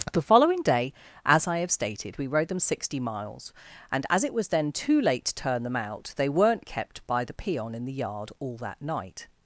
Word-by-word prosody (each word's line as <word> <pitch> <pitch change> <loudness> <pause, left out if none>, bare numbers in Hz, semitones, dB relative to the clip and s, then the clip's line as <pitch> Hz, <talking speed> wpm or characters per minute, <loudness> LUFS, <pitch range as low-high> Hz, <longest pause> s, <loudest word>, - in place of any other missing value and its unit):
The 170 - +3
following 300 - +7
day, 125 - +2 0.3
as 150 +3 +6
I 170 -1 0
have 175 +1 -3
stated, 105 -9 -2
we 140 - -4
rode 155 +4 +1
them 185 -1 -3
sixty 145 -4 -1
miles, 105 -4 -7 0.4
and 135 +1 -1
as 175 +1 +4
it 290 - -4
was 225 -5 -2
then 155 -3 +1
too 295 - +2
late 125 - +1
to - - 0
turn 125 -3 -2
them 125 +1 -4
out, 105 -3 -6
they 140 -1 +2
weren't 205 +10 +3
kept - - -8
by 120 0 0
the - - -11
peon 115 +1 -5
in 115 +2 -7
the 135 - -7
yard 105 -5 -6
all 130 -4 -7
that 120 - -9
night. 145 - -7
140 Hz, 220 wpm, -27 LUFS, 120-175 Hz, 0.4 s, following